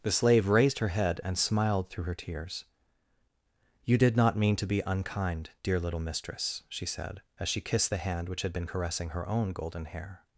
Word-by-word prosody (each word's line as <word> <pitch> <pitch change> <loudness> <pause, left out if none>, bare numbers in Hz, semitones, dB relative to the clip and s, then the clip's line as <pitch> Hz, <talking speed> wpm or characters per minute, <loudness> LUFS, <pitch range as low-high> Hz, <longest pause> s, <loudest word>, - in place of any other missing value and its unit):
The - - -1
slave 120 -5 +6
raised 115 +7 +5
her 110 - +1
head 90 -3 -1
and 90 0 -5
smiled 105 -1 +2
through 90 - -7
her 90 0 -4
tears. 85 0 -8 1.2
"You 120 +1 +4
did 125 -2 +5
not 115 -3 +5
mean 105 -1 +4
to 100 - -2
be 100 0 +1
unkind, 95 -4 -4
dear 95 -2 0
little 85 -1 -4
mistress," 80 -1 -4
she - - -6
said, - - -5 0.2
as - - -3
she - - +1
kissed - - +3
the - - -1
hand 90 -2 -4
which 90 - -4
had 95 -3 -3
been 85 -1 -5
caressing 85 -2 -3
her 85 +1 -6
own 110 -3 -1
golden 80 -1 -8
hair. 85 +5 -12
95 Hz, 200 wpm, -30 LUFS, 85-105 Hz, 1.2 s, slave